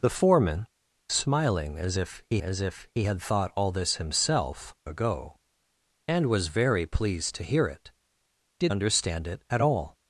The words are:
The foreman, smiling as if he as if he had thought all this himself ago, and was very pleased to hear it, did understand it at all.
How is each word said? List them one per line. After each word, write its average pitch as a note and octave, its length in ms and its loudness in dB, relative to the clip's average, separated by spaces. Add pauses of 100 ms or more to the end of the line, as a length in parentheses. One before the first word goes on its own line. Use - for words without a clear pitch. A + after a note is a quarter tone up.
The B2 80 2
foreman, A2+ 560 4 (440)
smiling G2+ 680 0
as F#2 220 -2
if - 320 -6
he A2 120 2
as F#2+ 220 -4
if - 320 -6
he A2 100 0
had G2 180 0
thought G2 360 0
all G2 160 0
this F2+ 240 -2
himself E2 760 -2 (120)
ago, D#2+ 540 -4 (680)
and D#3+ 220 2
was G2 160 2
very G#2 400 2
pleased F#2+ 500 -2
to G2 80 -12
hear C3+ 220 2
it, - 240 -10 (680)
did F3 120 0
understand G2 600 0
it F2 240 -8
at A#2+ 100 0
all. B2+ 360 0 (140)